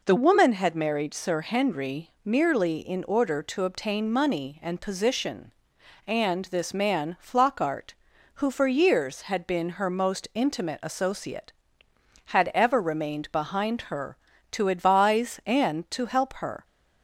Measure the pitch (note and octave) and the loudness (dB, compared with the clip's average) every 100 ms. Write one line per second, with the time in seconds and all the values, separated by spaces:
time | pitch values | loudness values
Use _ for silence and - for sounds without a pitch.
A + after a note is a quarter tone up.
0 | - F#3+ C#4+ G#4 D#4 G3 F#3 D#3+ D#3 D3 | 4 4 6 8 6 4 0 0 0 0
1 | D3+ - - D#3 D#3+ A#3 C4+ D3 C3+ C#3 | -4 -6 -2 -2 -2 0 0 -2 -6 -8
2 | E3 _ G3+ B3 E4 C4+ F3 D#3 - F#3 | -12 _ -2 2 2 2 2 0 -4 -6
3 | - G#3+ A3 D3 D#3 - F#3 F#3 A3 G#3 | -2 0 0 -2 -4 -4 -4 -4 -4 -2
4 | A3 A#3+ D4 E3+ C3+ D3 E3+ F3 - F#3 | -2 0 0 0 -6 -10 -8 -6 -6 -2
5 | A3 B3+ E3+ G#2 - _ _ _ - - | 0 0 -6 -8 -16 _ _ _ -20 -20
6 | - A3+ G#3 F3+ F#3+ F3+ E3 F#3+ G#3 F3 | -4 -2 0 -2 -2 -4 -4 -2 0 0
7 | D3+ F3+ - B3 C4 - C#3+ C3 - - | -2 -8 -2 2 2 2 -4 -4 -12 -20
8 | _ _ _ - C#4 B3+ C4+ B3+ F4+ G#3 | _ _ _ -4 -4 2 2 4 4 4
9 | C3 - - F#3 F3 F3 E3+ E3+ F#3+ F#3 | 0 -10 -6 -4 -2 -2 -2 -2 -4 0
10 | F#3+ F#3+ - G#3+ C#4 - F3 C#3+ D#3 - | 0 -2 -6 -2 -2 0 -6 -6 -10 -4
11 | F#3 G#3 - - - _ _ _ _ _ | -2 -2 -8 -10 -12 _ _ _ _ _
12 | _ _ - G3 F3 - A#3 B3 E3 D#3 | _ _ 0 2 4 2 4 2 0 -2
13 | D3+ D3+ D3 D#3 D3 G3 G#3+ A#3 - C#3+ | -4 -6 -4 -4 -2 -4 -2 -4 -6 -6
14 | C#3 - _ _ _ - G3 F3+ F#3 G3 | -8 -12 _ _ _ -2 0 2 4 6
15 | G#3 A3 A#3+ - - C4+ G#3+ D3+ - - | 6 2 -2 -8 -2 2 2 0 -6 -6
16 | A#3 C4 C4 - D3 - _ _ _ _ | -2 0 0 -4 -8 -8 _ _ _ _